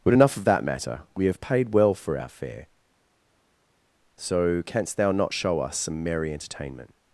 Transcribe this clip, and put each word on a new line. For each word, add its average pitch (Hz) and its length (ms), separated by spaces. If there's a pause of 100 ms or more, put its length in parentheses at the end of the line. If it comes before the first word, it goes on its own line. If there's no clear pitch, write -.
But 123 120
enough 135 220
of 101 100
that 98 180
matter. 67 380 (140)
We 95 100
have 92 140
paid 123 340
well 104 200
for 78 240
our 64 120
fare, 60 400 (1500)
so 87 460
canst - 340
thou 101 160
not 95 220
show 87 280
us 67 160
some 80 260
merry 80 300
entertainment? 67 640 (180)